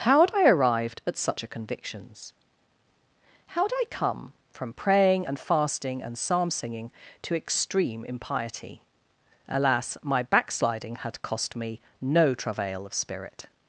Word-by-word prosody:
How 270 +6 +7
had 355 +2 +7
I 385 -8 +7
arrived 120 - +3
at - - -2
such - - -2
a - - -9
convictions? 110 -2 -9 1.2
How 350 +2 +1
had 415 - -3
I - - +1
come, - - -3 0.2
from - - -8
praying 190 -2 +4
and 140 -2 -4
fasting 135 -3 0
and 120 -1 -9
Psalm 175 +6 +1
singing, 115 -5 -4 0.3
to 170 - -2
extreme 160 - 0
impiety? 125 -2 -6 0.7
Alas! 135 -3 +1
my 135 -4 +1
backsliding 115 -1 +1
had 115 - -7
cost 110 0 -3
me 115 -1 -7 0.2
no 145 +1 +4
travail 100 -5 -4
of 100 - -15
spirit. - - -5
130 Hz, 140 wpm, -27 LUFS, 115-175 Hz, 1.2 s, How